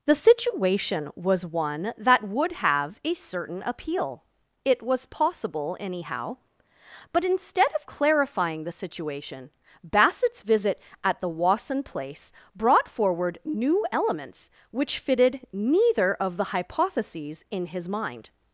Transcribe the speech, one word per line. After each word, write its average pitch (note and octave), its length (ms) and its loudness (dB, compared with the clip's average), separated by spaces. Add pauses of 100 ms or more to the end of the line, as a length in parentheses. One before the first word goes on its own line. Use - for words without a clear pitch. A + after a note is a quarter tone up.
The D4 80 8
situation G3+ 1000 4
was F#3 300 0
one D#3+ 520 -4
that G#3+ 300 2
would A3+ 260 -2
have D3 520 0
a D#4+ 80 -2
certain F3 500 -4
appeal. - 600 -6 (420)
It B3+ 160 2
was B3 260 -2
possible, E3+ 760 -2
anyhow: E3+ 560 -8 (720)
But E4+ 140 0
instead F#4 500 2
of - 140 -8
clarifying B3+ 760 0
the E3 80 -6
situation D3 840 -8 (340)
Bassett's A3 560 4
visit G#3 400 2 (200)
at F#3+ 200 0
the F3+ 80 -2
Wasson F#3 520 0
place C#3+ 520 -8 (200)
brought B3 360 4
forward F3+ 560 0
new D4+ 440 0
elements A3 640 -2 (200)
which C4+ 280 -2
fitted B3+ 540 2
neither A#3 640 2
of F#3 200 -4
the F#3 160 -4
hypotheses F3+ 1000 -4
in F3+ 180 -4
his E3+ 200 -6
mind. F3 440 -6 (240)